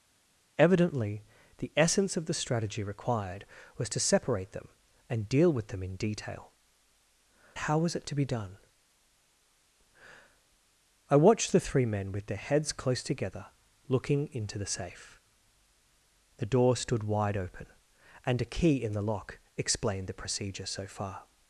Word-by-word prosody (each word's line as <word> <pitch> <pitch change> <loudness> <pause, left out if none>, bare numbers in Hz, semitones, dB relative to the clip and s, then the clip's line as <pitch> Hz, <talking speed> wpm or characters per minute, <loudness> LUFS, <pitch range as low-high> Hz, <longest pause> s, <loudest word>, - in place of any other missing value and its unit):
Evidently 145 - +4 0.4
the 125 - -7
essence 185 +5 +4
of 175 - -2
the 170 - -2
strategy 115 -6 -2
required 100 -2 -4 0.3
was - - -4
to - - -2
separate 125 - +2
them - - -13 0.4
and 110 -4 -4
deal 165 +7 +6
with 115 -8 -3
them 100 -6 -8
in 95 +1 -8
detail. 105 +1 -7 1.0
How 150 0 +1
was 165 0 +1
it - - -6
to 145 - -5
be 140 -1 +1
done? 105 -7 -6 2.5
"I 140 - +7
watched 215 +11 +7
the 190 - +7
three 135 -5 +1
men 100 -3 -4
with 105 +1 -7
their 100 -2 -7
heads 145 +1 +2
close 125 -3 -2
together - - -6 0.4
looking 140 +3 +1
into 105 -3 -6
the 100 - -6
safe. - - -7 1.2
The - - -6
door 125 -1 +6
stood 115 -2 -2
wide 105 -1 0
open 90 -2 -9 0.6
and 125 -2 +1
a - - -2
key 150 -7 +2
in 115 -2 -3
the 105 -1 -3
lock 105 -4 -5 0.2
explained 95 -2 -1
the - - -10
procedure 95 -1 -5
so 95 -1 -5
far. 100 0 -10
115 Hz, 150 wpm, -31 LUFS, 100-145 Hz, 2.5 s, I